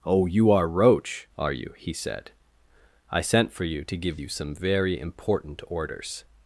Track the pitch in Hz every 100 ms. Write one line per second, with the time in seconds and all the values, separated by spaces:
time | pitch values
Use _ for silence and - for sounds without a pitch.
0 | 80 95 90 98 110 98 85 85 117 87
1 | - - - - 73 65 - - - 82
2 | - 50 - _ _ _ _ _ _ _
3 | _ 85 - 117 113 - 87 76 - 90
4 | 87 78 69 - 73 73 92 98 95 85
5 | 82 - - 101 76 73 - 85 78 -
6 | - - _ _